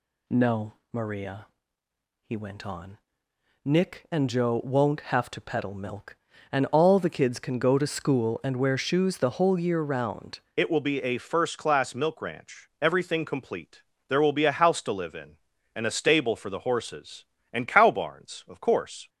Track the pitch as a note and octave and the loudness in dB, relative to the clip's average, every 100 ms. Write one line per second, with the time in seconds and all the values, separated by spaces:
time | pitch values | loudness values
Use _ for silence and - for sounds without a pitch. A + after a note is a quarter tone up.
0 | _ _ _ B2 B2 A2 G#2+ _ _ A#2+ | _ _ _ 2 2 0 -4 _ _ -6
1 | G#2+ G2+ G2 G2+ G2+ _ _ _ _ _ | -6 -6 -8 -12 -18 _ _ _ _ _
2 | _ _ _ A2 G#2 G2+ G#2+ F2 F#2+ G2+ | _ _ _ -8 -8 -10 -10 -10 -12 -20
3 | _ _ _ _ _ _ C#3 D#3 F3+ - | _ _ _ _ _ _ 2 2 2 -6
4 | _ E3 C3+ B2 A#2+ A#2 C#3 C3+ D3 D3+ | _ -2 0 0 0 -2 0 2 2 0
5 | - B2+ - - - A2+ G2+ G2+ G2 G2+ | -2 -2 -2 -12 -6 -6 -6 -10 -10 -12
6 | - - _ - - C3+ C3+ D3+ F3+ G3 | -14 -20 _ -20 -6 -2 2 6 8 6
7 | F3 - B2+ A#2+ - B2 B2+ C3+ C#3+ - | 4 2 0 0 -6 0 2 2 0 -2
8 | - C3 A2+ A2+ C3+ B2+ C3+ C3 - F3+ | 2 2 2 -2 -4 0 0 0 0 0
9 | F#3+ F3+ B2+ - F#3 F#3 F3 E3+ D3 C3 | 0 0 -2 2 2 2 0 -2 -2 -2
10 | A#2 F2+ - - _ - E3+ D#3 C#3+ C#3 | -2 -6 -14 -18 _ -2 0 0 0 -2
11 | B2 A#2+ - E3 D#3+ - D#3 C#3+ B2+ A#2+ | -2 -4 -2 -2 -2 -2 0 2 0 -2
12 | D#3 - F#2 D#2 - - - _ D#3+ F3+ | -4 -4 -10 -10 -18 -20 -20 _ 0 0
13 | F3+ D#3+ D#3 C#3 - F#2 D#2 - _ _ | -2 -4 -4 -8 -8 -12 -12 -20 _ _
14 | _ C3+ D3+ C#3 D3+ C3+ E3+ D#3+ - G2 | _ 2 2 2 0 4 2 2 -4 -6
15 | E2+ D#2+ D2 F2 _ _ _ A2+ A2+ - | -6 -10 -16 _ _ _ _ -4 -4 0
16 | D3+ D#3+ A#2 G2+ G#2 F#2 B2+ A#2+ - D2+ | 2 2 2 -4 -6 -6 -2 -4 -4 -14
17 | - - _ _ _ A#2 B2+ G3+ A3 G#2 | -16 -20 _ _ _ -8 4 6 6 4
18 | D#2+ C#2 - - - F2 - F3+ D2 - | -6 -8 -18 -18 -18 -4 0 0 -2 -16
19 | - _ | -20 _